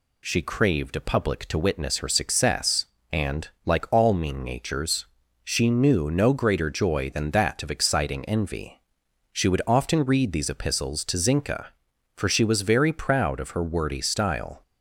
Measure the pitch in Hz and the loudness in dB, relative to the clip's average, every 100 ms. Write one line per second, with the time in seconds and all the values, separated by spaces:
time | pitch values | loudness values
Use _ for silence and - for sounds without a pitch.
0 | _ _ - 90 - - 107 76 67 76 | _ _ -4 -4 -4 0 2 2 -2 -6
1 | - 104 - 67 - 80 95 - 71 - | -2 -2 -2 -4 -4 0 0 -2 -6 -4
2 | - - - - 123 - - - - _ | -2 -4 -2 0 2 0 -2 -4 -6 _
3 | _ 82 71 76 - _ - 82 - 113 | _ -2 -2 -4 -8 _ 0 0 2 4
4 | 113 92 76 67 64 62 - 69 80 - | 4 2 -2 -6 -8 -8 -6 -6 -2 -4
5 | - _ _ _ - - 117 120 143 110 | -6 _ _ _ -6 0 2 4 4 4
6 | 73 85 113 139 113 92 78 - 98 73 | 2 2 2 4 2 2 0 0 0 0
7 | 67 76 76 104 87 - 71 73 - 78 | -2 -4 0 2 0 -4 -10 -4 0 0
8 | 73 67 - 107 98 52 - - _ _ | -2 -4 -2 -2 -2 -6 -12 -20 _ _
9 | _ _ _ - 95 90 - 123 - 165 | _ _ _ -2 2 2 4 2 4 0
10 | 131 135 123 80 73 69 - - 67 73 | 2 2 2 -2 -4 -4 -4 -4 -4 -6
11 | - 90 95 143 143 - - _ _ _ | -4 -2 2 0 0 -8 -8 _ _ _
12 | _ - 101 - 110 107 98 117 156 156 | _ -4 -2 2 2 2 2 2 2 0
13 | - 135 87 67 71 87 85 85 76 69 | 0 2 2 -2 -6 -4 -2 0 -2 -2
14 | - - 101 64 50 - _ _ | -4 -2 -2 -2 -6 -14 _ _